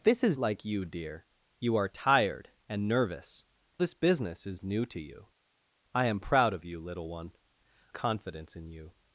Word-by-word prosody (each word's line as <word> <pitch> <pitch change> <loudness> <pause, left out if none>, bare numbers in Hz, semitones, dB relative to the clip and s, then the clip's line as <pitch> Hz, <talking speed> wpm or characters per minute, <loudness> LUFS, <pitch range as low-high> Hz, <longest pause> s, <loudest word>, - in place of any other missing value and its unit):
This 230 +3 +6
is 190 - +4
like 105 -4 -1
you, 105 -3 -2
dear. 85 -2 -9 0.3
You 120 -2 +2
are 100 -2 +2
tired - - +3 0.2
and 105 -1 -2
nervous. 105 - -1 0.3
This 175 -1 0
business 165 - +1
is 95 -2 -8
new 100 +4 -1
to 85 - -9
you. 75 -3 -15 0.7
I 125 0 +4
am 110 -3 +1
proud 120 +2 +5
of 90 -3 -7
you, 85 -1 -9
little 85 0 -8
one. 85 0 -10 0.6
confidence 100 -9 -4
in 80 -1 -13
you. 80 0 -15
100 Hz, 170 wpm, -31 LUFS, 85-120 Hz, 0.7 s, This